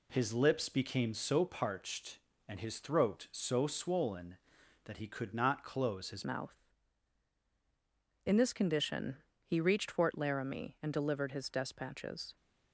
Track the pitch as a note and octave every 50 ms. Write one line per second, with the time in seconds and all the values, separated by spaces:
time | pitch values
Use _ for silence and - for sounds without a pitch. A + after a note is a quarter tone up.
0 | _ _ - C3+ A#2+ G2 A2+ A#2+ C3+ D3+ D#3+ - - - - C#3 B2+ - - C3
1 | A#2+ A2 A2 - - - C#3 D#3 F#3 F#3 - - C3 G#2+ G2 F#2 - - - -
2 | - - - - _ _ _ _ _ - G#2 F#2 G#2+ A2 - - - - D3 E3
3 | C3 G#2 F#2 - - - - - - - B2+ B2 C#3+ D3 - - - F3 F3+ F3+
4 | D#3 A2+ F#2+ F2+ F2 F2 F2+ - _ _ - - - - _ _ _ - G#2+ -
5 | G#2+ G#2+ - - A#2+ G2+ G#2 A#2 A#2+ C3 C#3 - - - - C3 C3 A#2+ G2+ F#2
6 | F#2 - - - - C3+ B2 B2+ - - - _ _ _ _ _ _ _ _ _
7 | _ _ _ _ _ _ _ _ _ _ _ _ _ _ _ _ _ _ _ _
8 | _ _ _ _ _ - F#3+ G#3+ B3+ B3 - - G#3 E3+ D#3 D3 - - D3+ C#3
9 | - - C3+ - _ _ _ _ _ _ E3+ E3 E3 F3+ G3+ G#3 - - - -
10 | E3+ D#3+ - D3+ D3+ C#3+ C#3 C#3 C3 C#3 D3 - - - - _ - D3+ C#3+ D#3
11 | C#3+ D3 D3 C#3 C#3 C3+ C3+ C#3+ B2+ - - C3 C3 - - - C3+ B2+ C3+ -
12 | - - - - - - - _ _ _ _ _ _ _